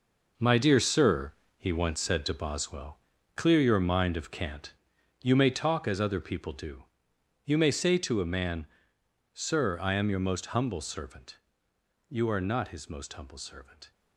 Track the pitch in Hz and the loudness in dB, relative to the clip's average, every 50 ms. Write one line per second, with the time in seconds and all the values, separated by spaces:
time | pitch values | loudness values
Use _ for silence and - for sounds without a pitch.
0 | _ _ _ _ _ _ _ _ 117 120 120 117 123 156 143 117 - - - 156 | _ _ _ _ _ _ _ _ 4 6 6 6 6 6 6 6 4 4 4 6
1 | 147 110 85 69 67 71 - _ _ _ _ _ - 95 85 80 85 82 80 - | 6 6 6 4 -2 -10 -14 _ _ _ _ _ -4 -2 0 2 0 0 0 -4
2 | - - 92 80 76 80 76 - 80 76 76 73 - - - 71 67 73 - _ | -2 -2 -2 -2 -2 -4 -6 -4 -6 -6 -4 -6 -8 -8 -10 -12 -12 -12 -16 _
3 | _ _ _ _ _ _ _ - - 165 165 156 139 120 110 98 90 87 90 92 | _ _ _ _ _ _ _ 0 2 4 4 6 6 4 4 4 4 4 4 2
4 | 92 90 82 82 76 - - - - 78 73 73 - - _ _ _ _ _ _ | 2 2 0 -4 -8 -10 -8 -8 -8 -8 -8 -12 -16 -18 _ _ _ _ _ _
5 | _ _ _ _ - 127 131 135 135 131 127 - - 156 165 151 - 113 98 90 | _ _ _ _ 0 2 4 6 4 4 2 0 -2 -2 -2 -2 -2 -4 -2 -2
6 | 107 104 98 87 - - 95 85 - - 73 - - 78 69 67 - _ _ _ | -2 -2 -2 -4 -4 -6 -8 -6 -6 -10 -10 -10 -12 -12 -12 -14 -20 _ _ _
7 | _ _ _ _ _ _ _ _ _ - 147 156 160 151 127 - - 180 180 180 | _ _ _ _ _ _ _ _ _ -2 0 2 2 2 2 2 0 2 2 2
8 | 180 - 120 101 90 82 90 92 90 87 85 82 80 _ _ _ _ _ _ _ | 0 -2 -2 0 0 0 -2 -2 -2 -2 -4 -6 -8 _ _ _ _ _ _ _
9 | _ _ _ _ _ _ _ - - - 165 156 131 101 85 82 90 95 95 101 | _ _ _ _ _ _ _ -10 -6 -4 -2 0 0 -2 -2 -2 -2 0 0 0
10 | 104 104 98 92 92 95 92 90 - - - 117 135 127 - 78 - - - 80 | 0 0 0 0 0 -2 -2 -4 -6 -4 -4 -2 -2 -2 -4 -6 -8 -8 -10 -10
11 | 71 67 - 69 - - - _ _ _ _ _ _ _ _ _ _ _ _ _ | -12 -12 -16 -20 -20 -20 -20 _ _ _ _ _ _ _ _ _ _ _ _ _
12 | _ _ 143 113 117 113 107 95 92 95 113 127 104 - 90 78 - - 78 71 | _ _ -6 -4 -2 0 0 -2 -2 -2 -2 -4 -4 -6 -10 -14 -12 -12 -12 -12
13 | 71 - - - 76 73 80 - - - - 65 65 _ - _ - - _ _ | -12 -12 -14 -16 -16 -16 -16 -16 -16 -16 -16 -20 -20 _ -20 _ -20 -20 _ _
14 | _ _ _ | _ _ _